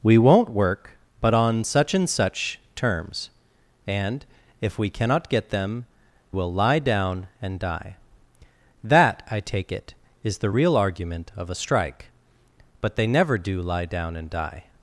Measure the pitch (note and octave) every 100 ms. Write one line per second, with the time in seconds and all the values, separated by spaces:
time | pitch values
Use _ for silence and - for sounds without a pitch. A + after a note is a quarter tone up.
0 | A2 A2+ B2 G3 A#3 G#2+ F#2+ G2 - -
1 | _ _ A2+ A2+ A2+ A2+ A2 C#3+ C#3+ F#3+
2 | F3+ - G2 - - - _ - B2 E2+
3 | E2 - - _ _ _ _ _ - G2+
4 | G2 C3+ - - _ _ G#2 - G#2+ -
5 | A#2 D#3 - A#2+ - G2+ G2 A#2 B2 _
6 | _ _ _ F#2+ F2+ F#2 A2 D#3 C3+ G2+
7 | F#2 F#2 F#2 _ F#2+ F#2 F#2 E2 - F#2+
8 | _ - _ _ - _ _ _ A2 D#3
9 | C#3 - - G#2+ - G#2 F2+ F2+ - -
10 | _ _ A2 F#2+ G#2 G#2+ E3+ C3+ G2 F2
11 | E2+ E2+ E2 F2 F2 F2+ - B2 D#2 -
12 | - _ _ _ _ _ - _ A2 -
13 | A2 C#3 F3 A2+ F2+ F#2 F2 F2 F2 F2
14 | E2 E2 D#2+ E2 D#2 F2 - _